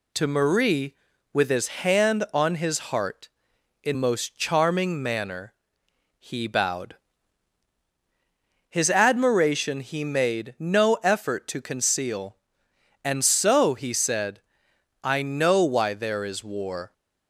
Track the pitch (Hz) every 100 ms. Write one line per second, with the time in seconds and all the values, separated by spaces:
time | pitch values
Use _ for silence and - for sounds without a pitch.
0 | _ - 147 143 143 202 254 147 139 _
1 | _ _ _ 143 135 127 - - 185 196
2 | 214 220 - 147 156 170 165 151 - 120
3 | 98 - - _ _ _ _ _ 147 135
4 | 127 117 - _ - 160 165 180 185 160
5 | 127 113 98 90 101 _ _ _ _ _
6 | _ _ - 123 113 107 95 90 98 -
7 | _ _ _ _ _ _ _ _ _ _
8 | _ _ _ _ _ _ _ 175 165 185
9 | 226 254 254 208 151 147 - 135 127 156
10 | 147 139 123 113 113 - 165 202 220 226
11 | 180 208 - 117 - 139 - 131 - -
12 | 131 104 98 _ _ _ _ _ _ _
13 | 139 135 - - 190 277 202 123 131 113
14 | - 113 101 101 _ _ _ _ _ _
15 | 131 139 139 139 165 196 165 123 107 104
16 | 110 104 101 95 107 101 95 90 90 _
17 | _ _